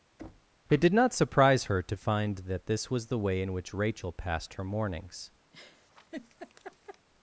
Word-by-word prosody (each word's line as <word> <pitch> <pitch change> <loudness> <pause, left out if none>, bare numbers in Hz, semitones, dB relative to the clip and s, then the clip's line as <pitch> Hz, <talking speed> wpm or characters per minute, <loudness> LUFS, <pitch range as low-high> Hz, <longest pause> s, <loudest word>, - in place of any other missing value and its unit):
It 150 -1 +4
did 175 +2 +6
not 245 +2 +5
surprise 135 - +5
her 95 -2 0
to 105 - -7
find 105 0 -2
that 95 -1 -7
this 110 +1 -3
was 120 -3 -3
the 125 - -2
way 95 -3 -1
in 95 0 -4
which 90 -1 -8
Rachel 105 -2 -3
passed 85 -1 -7
her 95 - -8
mornings. 95 -3 -6
105 Hz, 150 wpm, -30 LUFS, 95-120 Hz, -, did